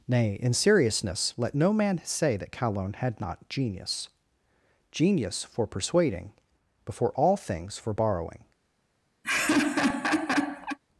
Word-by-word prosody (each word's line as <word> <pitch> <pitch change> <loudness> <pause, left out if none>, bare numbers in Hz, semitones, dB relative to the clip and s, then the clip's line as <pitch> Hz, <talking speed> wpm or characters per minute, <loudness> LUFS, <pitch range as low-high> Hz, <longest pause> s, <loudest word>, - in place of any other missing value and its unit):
Nay, 115 -5 +1
in 125 0 +1
seriousness, 110 - +3
let 120 +3 -3
no 170 +8 +4
man 200 -5 +1
say 155 - 0
that 85 - -11
Calonne 100 -4 -3
had 125 -2 -4
not - - -9
genius: 115 -9 -4 0.8
genius 175 +4 +1
for 115 -3 -4
Persuading; 105 - 0 0.5
before - - -2
all 190 +3 +4
things, 100 - -8
for 110 - -6
Borrowing. 105 -6 -2
115 Hz, 110 wpm, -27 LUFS, 100-160 Hz, 0.8 s, no